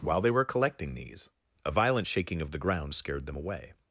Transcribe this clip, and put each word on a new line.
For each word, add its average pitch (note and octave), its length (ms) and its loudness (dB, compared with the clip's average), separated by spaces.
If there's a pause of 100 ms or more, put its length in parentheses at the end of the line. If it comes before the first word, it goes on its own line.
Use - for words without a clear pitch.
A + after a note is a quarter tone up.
While D#2+ 200 2
they A#2 100 4
were B2+ 140 4
collecting B2 500 0
these, - 340 -12 (340)
a - 60 0
violent A2+ 380 4
shaking F2+ 340 0
of D2 120 -4
the D2+ 60 -6
ground D#2 380 0
scared C#2+ 300 -2
them C#2+ 120 -8
away. E2 380 -8 (180)